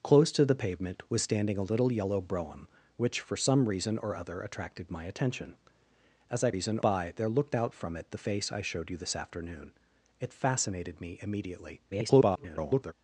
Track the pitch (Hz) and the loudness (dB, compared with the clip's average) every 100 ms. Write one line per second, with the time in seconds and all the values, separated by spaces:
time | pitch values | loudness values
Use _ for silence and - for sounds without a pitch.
0 | - 143 160 - 135 131 101 87 90 95 | 8 6 8 4 4 2 0 -2 -4 -6
1 | - 117 - 107 104 101 95 110 127 113 | -4 -2 0 0 2 0 0 2 2 2
2 | 98 101 90 92 80 78 - _ _ - | 0 -2 -2 -4 -4 -10 -18 _ _ -2
3 | 120 - - 104 - 135 117 95 110 110 | -2 -2 -6 0 4 4 4 2 0 -2
4 | 107 95 - 90 101 - - - 90 82 | -2 -6 -6 -6 -6 -8 -8 -10 -10 -8
5 | 85 - 135 - - - _ _ _ _ | -8 -2 -2 -2 -10 -14 _ _ _ _
6 | _ _ _ 123 123 92 110 107 110 95 | _ _ _ 0 0 0 -2 2 2 2
7 | 85 - 110 120 143 123 117 - 87 82 | -4 -4 0 0 0 -2 -2 -4 -8 -8
8 | - 104 113 104 - 104 95 87 82 87 | -8 -8 -4 -4 -4 -6 -4 -6 -6 -8
9 | 90 - - 87 85 80 71 _ _ _ | -6 -6 -8 -10 -10 -12 -16 _ _ _
10 | _ _ 123 - 135 127 - 92 87 87 | _ _ -10 -2 0 0 -2 -4 -8 -8
11 | 85 - 101 104 98 87 78 80 _ 98 | -12 -8 -4 -4 -4 -10 -12 -16 _ -4
12 | 113 139 110 92 92 78 78 131 82 - | 8 8 8 4 -4 -6 0 0 -2 -12